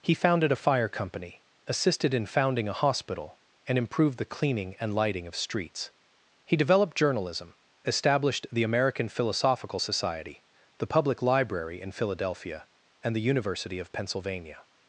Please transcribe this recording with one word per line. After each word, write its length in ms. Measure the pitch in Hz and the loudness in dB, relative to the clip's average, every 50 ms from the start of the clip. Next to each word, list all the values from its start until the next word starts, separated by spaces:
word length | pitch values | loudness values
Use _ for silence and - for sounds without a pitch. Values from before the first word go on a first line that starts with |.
| - | 2
He 120 | - 165 | 2 2
founded 360 | - - 175 175 170 160 147 | 4 4 4 4 4 4 4
a 40 | 135 | 2
fire 340 | - - 151 135 127 117 104 | 2 4 2 4 4 2 0
company, 540 | - - 107 90 - 95 90 85 - _ _ _ _ _ _ | -2 -4 -4 -4 -4 -8 -10 -10 -14 _ _ _ _ _ _
assisted 440 | - 127 - - 185 - - - 139 | -6 -4 0 2 0 2 2 0 0
in 140 | 127 123 107 | 2 0 -2
founding 420 | - - 147 135 135 131 120 107 | 0 0 2 2 2 0 0 -2
a 140 | 104 95 - | -2 -2 2
hospital, 560 | - 143 127 - - - 95 80 76 76 - _ _ _ _ _ _ | 2 2 2 0 -6 -6 -8 -8 -8 -12 -16 _ _ _ _ _ _
and 100 | - 127 | 0 0
improved 400 | 127 120 - - - 156 151 127 | 0 0 0 2 2 2 2 2
the 160 | - - - - | -2 -6 -6 -2
cleaning 420 | - 156 143 127 107 95 92 95 - | -2 0 0 0 0 -4 -6 -8 -6
and 160 | 117 107 101 | -4 -2 0
lighting 320 | 107 107 107 95 90 87 | 2 0 0 0 -4 -6
of 80 | 85 - | -8 -8
streets. 560 | - - - - 107 85 - _ - - - _ _ _ _ _ _ _ _ _ _ _ | -8 -6 -4 -4 -6 -6 -6 _ -12 -12 -12 _ _ _ _ _ _ _ _ _ _ _
He 120 | - 175 | 0 2
developed 420 | 147 147 135 185 196 202 170 - | 2 4 4 6 4 4 2 2
journalism, 560 | - 156 143 131 110 92 87 82 - 87 87 - _ _ _ _ _ _ | 2 2 2 2 0 -2 -4 -6 -10 -12 -14 -20 _ _ _ _ _ _
established 640 | - 117 - - 147 139 143 139 139 120 - - - | -2 -2 2 4 4 4 4 2 0 0 -2 -6 -2
the 120 | - 117 113 | 0 0 2
American 460 | 110 117 120 131 135 - - 123 107 | 2 2 2 2 2 2 0 -4 -2
Philosophical 680 | - - 123 110 101 - - 135 127 - - - - | 0 0 0 0 0 2 2 2 2 0 -2 -6 -4
Society, 680 | 90 - - - - - 90 82 80 78 - - - _ _ _ _ _ _ _ | -4 -2 -2 -2 -2 -2 -2 -4 -4 -8 -12 -16 -18 _ _ _ _ _ _ _
the 100 | _ 113 | _ -6
public 340 | - - 160 147 139 120 - | 2 2 2 2 2 0 2
library 600 | 123 123 127 135 135 104 101 85 82 82 85 90 | 2 2 4 2 2 0 -2 -6 -4 -6 -8 -8
in 100 | 92 98 | -10 -10
Philadelphia, 720 | - - 120 104 95 80 95 92 87 - - 90 78 78 - _ _ _ _ _ _ _ - | -4 -2 -2 -2 -2 -2 -2 -4 -4 -6 -8 -10 -10 -10 -14 _ _ _ _ _ _ _ -4
and 100 | 120 113 | -2 -2
the 140 | 113 110 | 0 0
University 500 | 123 139 135 98 101 90 - - 92 92 | 2 2 2 0 -2 -4 -4 -6 -8 -8
of 140 | 90 87 - | -8 -8 -8
Pennsylvania. 720 | - - 104 95 - 98 87 98 95 90 82 78 76 - - _ _ _ _ | -8 -8 -8 -6 -8 -6 -6 -6 -6 -6 -10 -14 -16 -18 -20 _ _ _ _